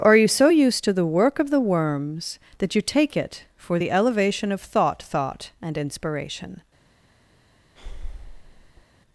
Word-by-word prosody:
Or 215 +1 +7
are - - +10
you 220 -1 +6
so 275 +8 +5
used 280 -9 +4
to 205 - +2
the 185 -2 0
work 205 - +1
of 295 -3 0
the 290 -2 +3
worms 160 - -3 0.2
that 195 -3 -3
you 210 - +3
take 290 +6 0
it - - -6
for 175 -2 -3
the 170 0 -1
elevation 200 0 +1
of 195 - -5
thought - - -1
thought - - -6
and 160 -2 -8
inspiration? 145 0 -8
195 Hz, 150 wpm, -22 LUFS, 165-245 Hz, 0.2 s, are